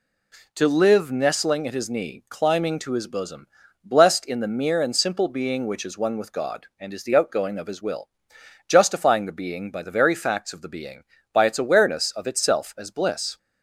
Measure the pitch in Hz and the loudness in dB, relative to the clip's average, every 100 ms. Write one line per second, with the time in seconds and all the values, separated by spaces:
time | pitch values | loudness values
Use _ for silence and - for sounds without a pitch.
0 | _ _ _ - _ - 151 147 190 208 | _ _ _ -20 _ 0 2 6 6 6
1 | 151 127 139 156 160 151 143 127 110 117 | 4 0 0 2 0 -2 -2 -6 -4 -6
2 | 87 - _ - 156 165 165 156 139 123 | -6 -10 _ -2 2 2 0 -4 -4 -4
3 | 98 101 90 76 71 _ _ _ 98 131 | -4 -8 -8 -12 -20 _ _ _ 2 6
4 | 175 - 135 123 107 117 147 170 135 120 | 6 4 -4 -4 -4 -2 -2 0 0 -2
5 | 185 185 180 127 131 131 117 98 92 95 | -2 -2 -2 -2 -4 -2 -4 -6 -8 -4
6 | 110 110 101 90 71 57 _ _ 98 98 | -4 -4 -8 -8 -8 -10 _ _ -14 -12
7 | - 131 165 110 98 101 87 95 107 71 | 2 2 2 -4 -4 -6 -10 -8 -6 -8
8 | - _ _ - - - _ 165 196 170 | -12 _ _ -20 -20 -20 _ 6 6 2
9 | 143 110 98 82 92 87 101 92 87 101 | 2 2 -2 -8 -8 -8 -8 -10 -6 0
10 | 147 165 127 104 - 87 80 82 71 65 | 2 0 -4 -4 -8 -16 -14 -14 -14 -16
11 | _ _ _ 113 110 - 123 190 214 78 | _ _ _ 4 4 2 4 4 4 0
12 | - 107 101 - - 82 - - 101 - | -6 -6 -6 -2 0 0 -2 -14 -12 -4
13 | 180 80 - - _ _ | -4 -2 -8 -10 _ _